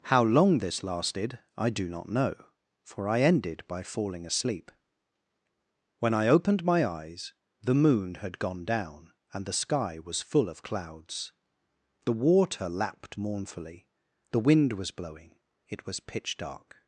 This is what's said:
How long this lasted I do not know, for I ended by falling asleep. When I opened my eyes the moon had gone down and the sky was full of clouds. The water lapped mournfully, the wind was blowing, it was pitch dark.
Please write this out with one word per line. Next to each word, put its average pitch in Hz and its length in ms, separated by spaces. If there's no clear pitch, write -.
How 127 200
long 147 340
this 92 260
lasted 95 560
I 113 120
do 98 180
not 85 220
know, 113 260
for - 240
I 113 140
ended 131 460
by 90 160
falling 92 420
asleep. 92 460
When 117 140
I 110 140
opened 175 360
my 170 220
eyes 82 480
the 123 120
moon 117 400
had 92 240
gone 92 260
down 82 480
and 98 120
the 98 80
sky 101 460
was 82 220
full 123 280
of - 140
clouds. 82 680
The 123 60
water 151 560
lapped 95 520
mournfully, 98 720
the 117 80
wind 143 340
was 95 180
blowing, 82 460
it - 180
was 95 140
pitch - 380
dark. - 400